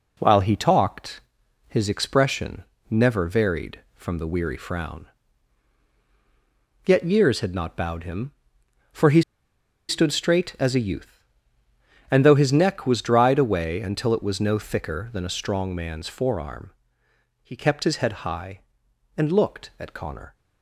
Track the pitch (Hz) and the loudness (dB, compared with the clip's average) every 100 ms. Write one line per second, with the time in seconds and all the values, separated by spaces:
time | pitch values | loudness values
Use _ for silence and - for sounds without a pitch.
0 | _ _ 107 104 95 104 - 175 98 - | _ _ 4 4 4 0 4 4 2 -4
1 | - - _ _ _ _ _ 120 104 98 | -18 -18 _ _ _ _ _ -2 -2 -4
2 | - 135 135 - 62 - - _ _ 110 | 0 2 0 -2 -8 -10 -18 _ _ 2
3 | 123 110 85 110 104 80 55 - _ _ | 2 2 0 0 0 -2 -6 -14 _ _
4 | - 85 82 87 82 64 - 87 76 73 | -8 -6 -4 -2 -4 -6 -8 -8 -8 -12
5 | - _ _ _ _ _ _ _ _ _ | -18 _ _ _ _ _ _ _ _ _
6 | _ _ _ _ _ _ _ _ - 185 | _ _ _ _ _ _ _ _ 2 2
7 | 170 208 175 110 98 90 82 - 85 82 | 2 2 2 2 -4 -4 -6 -6 -6 -6
8 | 85 87 135 _ _ _ _ _ _ - | -8 -8 -10 _ _ _ _ _ _ 2
9 | 156 160 160 _ _ _ _ _ - - | 6 6 2 _ _ _ _ _ -10 0
10 | 160 - - 175 180 - 131 127 104 80 | 0 0 0 0 0 -4 0 0 -2 -6
11 | - _ _ _ _ _ _ _ _ _ | -8 _ _ _ _ _ _ _ _ _
12 | _ 135 143 143 139 143 190 - 131 117 | _ 6 6 6 6 4 2 0 -2 0
13 | - 117 123 139 123 90 82 87 92 101 | 4 4 6 4 2 0 -2 -4 -4 -4
14 | 120 113 101 95 104 107 - 104 - 78 | 0 0 -2 -2 0 -2 -2 -6 -4 -8
15 | 117 101 90 - - 98 95 90 82 80 | -8 -8 -6 -6 -4 -2 -2 -6 -6 -8
16 | - - 131 98 73 - - _ _ _ | -12 -4 -4 -4 -8 -12 -16 _ _ _
17 | _ _ _ _ _ 127 151 143 175 - | _ _ _ _ _ -4 -2 0 -4 -2
18 | 120 104 90 82 90 98 _ _ _ _ | -4 -4 -6 -6 -10 -16 _ _ _ _
19 | _ - 151 190 196 - - _ 82 - | _ -4 0 2 0 -4 -20 _ -16 -10
20 | 78 - - _ _ _ | -10 -10 -16 _ _ _